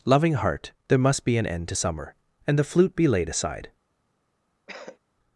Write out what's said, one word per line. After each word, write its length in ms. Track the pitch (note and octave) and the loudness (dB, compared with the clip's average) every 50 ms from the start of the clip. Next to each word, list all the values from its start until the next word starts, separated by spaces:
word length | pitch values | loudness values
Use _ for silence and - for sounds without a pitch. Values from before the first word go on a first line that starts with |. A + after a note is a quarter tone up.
| _ | _
Loving 300 | - C3 C#3 D#3+ E3 D#3 | 4 2 4 4 2 0
Heart, 380 | A#2 - F#2+ C#2+ D2 - - _ _ _ | 0 0 -2 -2 -4 -10 -16 _ _ _
There 100 | - C#3 | 2 2
must 280 | C3 B2+ C3+ C#3 - _ | 4 4 2 0 0 _
be 120 | C3 A#2 | -2 0
an 80 | A#2 G#2+ | 0 -2
end 220 | G2 E2+ E2+ E2+ | -4 -6 -6 -6
to 80 | - G2+ | -6 -6
summer, 420 | - - F#2 E2 D#2 C#2 - _ _ _ _ _ _ _ | -4 -4 -4 -4 -6 -12 -14 _ _ _ _ _ _ _
And 140 | - D3 D3 | 0 0 0
the 40 | C#3+ | 0
flute 320 | - - E3+ F#3 F3+ - | 2 2 2 2 2 2
be 120 | - E3 | 0 2
laid 240 | D3 A2 F#2 E2 E2 | 2 2 0 0 -2
aside. 400 | - - - D#2 C2 G1+ - - _ _ _ _ _ _ _ _ _ _ _ _ _ _ _ _ _ _ _ - - - - - - _ _ _ _ _ _ _ _ | -4 -4 -4 -6 -6 -10 -14 -16 _ _ _ _ _ _ _ _ _ _ _ _ _ _ _ _ _ _ _ -20 -20 -18 -18 -18 -20 _ _ _ _ _ _ _ _